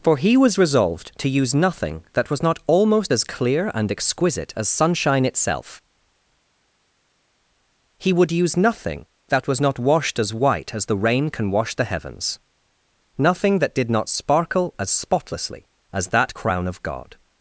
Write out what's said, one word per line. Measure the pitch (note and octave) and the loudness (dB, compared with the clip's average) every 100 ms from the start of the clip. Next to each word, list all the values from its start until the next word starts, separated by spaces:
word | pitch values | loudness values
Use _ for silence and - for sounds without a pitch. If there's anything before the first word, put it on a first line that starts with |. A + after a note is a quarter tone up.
For | E3 D3 | 2 2
he | F3+ | 4
was | B3+ C4 G3 | 4 4 4
resolved | E3+ C3+ F#2 E2 - - | 4 4 2 -2 -12 -6
to | C#3 | -2
use | C3+ B2+ | 0 2
nothing | C#3 F#3 - D#2 D#2+ - | 2 2 0 -6 -6 -4
that | - - | -4 -2
was | C#3+ | 0
not | E3 D#3+ - | 0 -2 2
almost | F3 G#3+ G#3+ G3+ | 4 4 2 2
as | A#2+ | -2
clear | - - B2 D3 G3+ | -2 -2 0 0 -2
and | A2+ G#2+ | -2 -2
exquisite | G#2 - - F3 F#2+ D2+ | -2 -4 -2 -2 -2 -8
as | - G#2+ | -6 -6
sunshine | - D#3+ E3+ D3+ C3+ | 0 0 2 0 2
itself; | C3 - - D2 - - _ _ _ _ _ _ _ _ _ _ _ _ _ _ _ _ _ _ _ _ _ _ | 2 0 -2 -4 -6 -20 _ _ _ _ _ _ _ _ _ _ _ _ _ _ _ _ _ _ _ _ _ _
he | F#3 | 0
would | F3+ E3+ | 2 2
use | E3+ F3 F3 | 2 0 2
nothing | G#3+ A3 - D2+ - _ _ | 2 0 -8 -8 -12 _ _
that | C3+ - | -2 0
was | B2 | 0
not | C#3 C3 | 0 2
washed | B2 D#3 C3+ - | 2 2 0 -4
as | G#2 | -4
white | A2 C3+ F#2 - | 0 0 0 -4
as | A2+ - | -8 -4
the | G2+ | 0
rain | A2 B2 D3+ | 2 0 -2
can | - G#2 | -2 0
wash | G2 A2+ | 0 -2
the | - A#2 | -4 -4
heavens, | F2+ C#2+ A1 - - _ _ _ _ _ _ _ - | -4 -8 -8 -8 -8 _ _ _ _ _ _ _ 0
nothing | D3+ F3+ G3+ G3 | 0 2 0 2
that | D3 | 0
did | - A#2 | -2 0
not | A2+ - | 0 -2
sparkle | - - D3+ E3 F#3 F3 - | -8 0 0 2 -2 -2 -4
as | G2 | -4
spotlessly | - - F3+ - - - - _ _ _ | -4 -2 -4 -4 -10 -10 -12 _ _ _
as | G2 F2 | -6 0
that | A2+ C3 | 0 0
crown | - G#2 F2+ F2+ | -2 -2 -2 -4
of | F2+ | -6
God. | F2 C2 - - _ _ | -10 -10 -14 -20 _ _